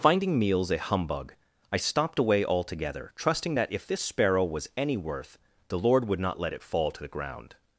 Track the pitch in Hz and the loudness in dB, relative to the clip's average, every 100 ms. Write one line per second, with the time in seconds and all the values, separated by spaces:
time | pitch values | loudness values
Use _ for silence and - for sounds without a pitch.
0 | 151 185 190 143 104 92 90 82 - 98 | 4 4 2 2 4 2 2 -2 0 -2
1 | 78 73 65 - _ _ _ 101 - - | 0 -4 -6 -16 _ _ _ -4 -2 -2
2 | 160 - 113 101 101 90 87 80 76 69 | -2 0 2 4 4 0 -2 -6 -6 -8
3 | - - 160 160 175 143 107 101 - 190 | -12 -2 -2 0 -2 -2 0 -4 -4 -6
4 | - - 101 95 90 78 - - 143 120 | -4 2 4 4 2 -2 -6 -4 -2 -2
5 | 78 69 - - _ _ _ 90 110 131 | -4 -8 -10 -20 _ _ _ 0 4 4
6 | 113 92 92 - 85 76 - 85 76 - | 4 0 0 -2 -4 -6 -4 0 0 -2
7 | 71 76 71 58 57 - _ | -10 -8 -8 -10 -16 -20 _